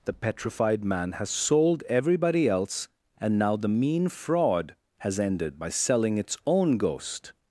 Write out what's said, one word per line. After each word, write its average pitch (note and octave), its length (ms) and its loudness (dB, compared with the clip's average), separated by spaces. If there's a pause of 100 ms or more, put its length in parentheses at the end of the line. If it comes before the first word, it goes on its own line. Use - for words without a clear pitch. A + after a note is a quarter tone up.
The G#2 80 -4
Petrified A2 680 -2
Man F2+ 300 -2
has G#2 160 -6
sold D#3 580 2
everybody E3 600 2
else, F#2+ 400 -2 (320)
and G#2+ 180 0
now G#2 180 2
the G#2+ 120 -2
mean D3 420 2
fraud B2 680 0 (240)
has G2+ 200 -2
ended E2+ 400 -2
by E2 100 -6
selling A2 480 0
its - 280 -4
own E3 320 2
ghost! - 560 -4 (160)